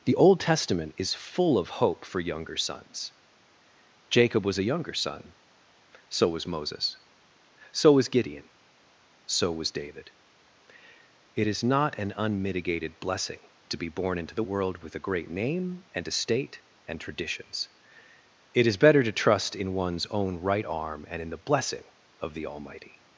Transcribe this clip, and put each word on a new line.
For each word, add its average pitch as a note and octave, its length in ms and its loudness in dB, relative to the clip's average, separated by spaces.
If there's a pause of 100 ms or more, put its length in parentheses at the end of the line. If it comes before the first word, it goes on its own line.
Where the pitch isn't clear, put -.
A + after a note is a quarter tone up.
The - 120 2
Old F3+ 240 8
Testament F2+ 580 0
is F#2+ 160 -4
full E3 460 2
of - 180 -4
hope F#2+ 280 0
for - 140 -4
younger D#2+ 380 -6
sons: - 560 -10 (960)
Jacob A#2+ 340 4
was F#2+ 140 0
a F#2+ 80 0
younger C3+ 300 -4
son; - 400 -8 (760)
so - 180 2
was E2 200 -2
Moses; - 500 -6 (760)
so - 200 6
was C3+ 180 6
Gideon; D2+ 400 -2 (760)
so - 240 0
was D#2+ 180 -4
David. D2 400 -10 (1300)
It G#2+ 120 2
is G#2 160 -2
not C#3 360 2
an G#2 180 -4
unmitigated F2+ 840 -2
blessing F#2 380 -6 (280)
to - 80 -8
be E2+ 140 -6
born F2+ 280 -2
into E2 160 -8
the A2 160 -4
world F#2+ 280 -2
with E2 180 -14
a - 100 -8
great F2+ 240 -4
name F3+ 640 -4
and F2 140 -6
estate - 540 -4 (260)
and D#2+ 140 -8
traditions; - 680 -8 (840)
it A#2+ 140 6
is G#2+ 160 4
better D3 200 10
to A2 200 -2
trust G#2 320 4
in F#2+ 180 -4
one's F2+ 380 -2
own F#2+ 260 0
right G2 300 0
arm D#2 440 -6
and E2 140 -8
in E2 80 -8
the D#2+ 140 -12
blessing - 400 -2 (360)
of D#2+ 140 -8
the D2+ 140 -8
Almighty. C#2+ 560 -14 (140)